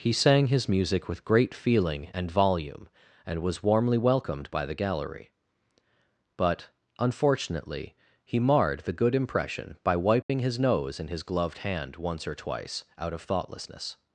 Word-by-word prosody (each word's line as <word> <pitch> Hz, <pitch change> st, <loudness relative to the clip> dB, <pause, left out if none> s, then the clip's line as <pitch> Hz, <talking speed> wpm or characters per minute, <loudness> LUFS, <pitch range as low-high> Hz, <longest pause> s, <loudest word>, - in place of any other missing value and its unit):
He 115 Hz, -, +2 dB
sang 140 Hz, +4 st, +6 dB
his 130 Hz, -3 st, +2 dB
music 95 Hz, -2 st, +1 dB
with 85 Hz, -, -7 dB
great 115 Hz, +3 st, +4 dB
feeling 85 Hz, -12 st, +1 dB
and 90 Hz, -2 st, -4 dB
volume 90 Hz, -6 st, +1 dB, 0.4 s
and 85 Hz, 0 st, -4 dB
was 90 Hz, +2 st, -3 dB
warmly 115 Hz, +3 st, +4 dB
welcomed 115 Hz, -, +1 dB
by 75 Hz, -2 st, -3 dB
the 80 Hz, +3 st, -7 dB
gallery; 95 Hz, -6 st, -4 dB, 1.0 s
but, -, -, 0 dB, 0.3 s
unfortunately, 125 Hz, -, -1 dB, 0.3 s
he 120 Hz, -, -1 dB
marred 115 Hz, -, +3 dB
the 95 Hz, -, -5 dB
good 120 Hz, +3 st, +4 dB
impression 130 Hz, -1 st, -3 dB
by 90 Hz, -2 st, +3 dB
wiping 115 Hz, +8 st, +2 dB
his 125 Hz, -1 st, -1 dB
nose 125 Hz, -, +1 dB
in 80 Hz, -, -7 dB
his 85 Hz, -3 st, -7 dB
gloved 85 Hz, -4 st, -2 dB
hand 85 Hz, -7 st, -5 dB
once 85 Hz, -2 st, -5 dB
or -, -, -6 dB
twice -, -, -6 dB
out 85 Hz, +1 st, -5 dB
of 85 Hz, -, -9 dB
thoughtlessness. -, -, -6 dB
95 Hz, 155 wpm, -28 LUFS, 85-120 Hz, 1.0 s, sang